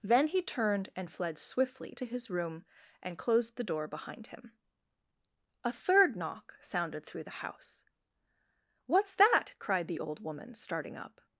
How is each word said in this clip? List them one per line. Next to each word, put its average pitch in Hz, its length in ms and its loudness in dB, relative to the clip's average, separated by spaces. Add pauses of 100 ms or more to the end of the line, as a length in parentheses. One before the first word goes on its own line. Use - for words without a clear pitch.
Then 247 240 6
he 359 140 2
turned 208 540 0
and 180 160 -6
fled 165 260 -4
swiftly - 580 0
to 254 120 -4
his 240 240 -4
room, 170 360 -2 (360)
and 175 160 -6
closed 226 380 2
the 220 140 -4
door 156 180 -2
behind - 400 -8
him. - 240 -14 (1120)
A 240 80 0
third 370 440 4
knock 175 440 -6
sounded 160 460 -2
through - 180 -8
the - 180 -10
house. - 440 -8 (1000)
"What's 381 300 4
that?" 440 440 4
cried 180 280 0
the 170 120 -2
old 156 200 -4
woman, 185 360 -8
starting - 420 -6
up. - 240 -12 (180)